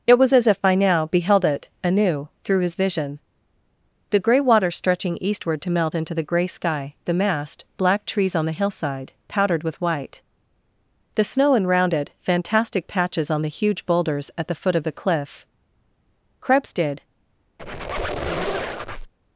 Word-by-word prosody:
It 245 Hz, 0 st, +10 dB
was 265 Hz, +1 st, +4 dB
as 245 Hz, -2 st, +6 dB
if 200 Hz, -2 st, +4 dB
I 190 Hz, -1 st, +5 dB
now 185 Hz, -5 st, +3 dB
beheld 180 Hz, +3 st, +3 dB
it, 145 Hz, -2 st, -1 dB
anew, 175 Hz, -6 st, +1 dB
through 195 Hz, -1 st, +1 dB
his 175 Hz, -1 st, 0 dB
vision: 160 Hz, -6 st, -2 dB, 0.9 s
the 205 Hz, -, +4 dB
grey 235 Hz, +7 st, +4 dB
water 225 Hz, -9 st, +4 dB
stretching 180 Hz, 0 st, -1 dB
eastward 180 Hz, -6 st, -2 dB
to 180 Hz, -, -4 dB
melt 170 Hz, -2 st, 0 dB
into 165 Hz, 0 st, -3 dB
the 165 Hz, -, -1 dB
grey 170 Hz, +3 st, 0 dB
sky, 150 Hz, -6 st, -4 dB
the 170 Hz, -, -2 dB
massed, 175 Hz, -6 st, -1 dB
black 190 Hz, +2 st, +2 dB
trees 195 Hz, -3 st, 0 dB
on 160 Hz, -2 st, 0 dB
the 160 Hz, -1 st, -3 dB
hillside, 145 Hz, -10 st, -3 dB, 0.2 s
powdered 200 Hz, -6 st, 0 dB
with 160 Hz, +1 st, -5 dB
white, 165 Hz, -6 st, -3 dB, 0.9 s
the 215 Hz, -, +3 dB
snow 275 Hz, +6 st, +3 dB
in 210 Hz, -7 st, +3 dB
rounded, 180 Hz, -5 st, +1 dB
fantastic 190 Hz, +2 st, 0 dB
patches 175 Hz, -5 st, -1 dB
on 155 Hz, -1 st, 0 dB
the 155 Hz, -, -2 dB
huge 205 Hz, +5 st, -2 dB
boulders 160 Hz, -5 st, 0 dB
at 165 Hz, -, -4 dB
the 175 Hz, -, -3 dB
foot 180 Hz, +2 st, 0 dB
of 160 Hz, -, -2 dB
the 160 Hz, -, -3 dB
cliff. 150 Hz, -4 st, -3 dB, 1.0 s
Krebs 270 Hz, +1 st, +2 dB
did 150 Hz, -5 st, -2 dB
175 Hz, 160 wpm, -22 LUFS, 160-200 Hz, 1.0 s, It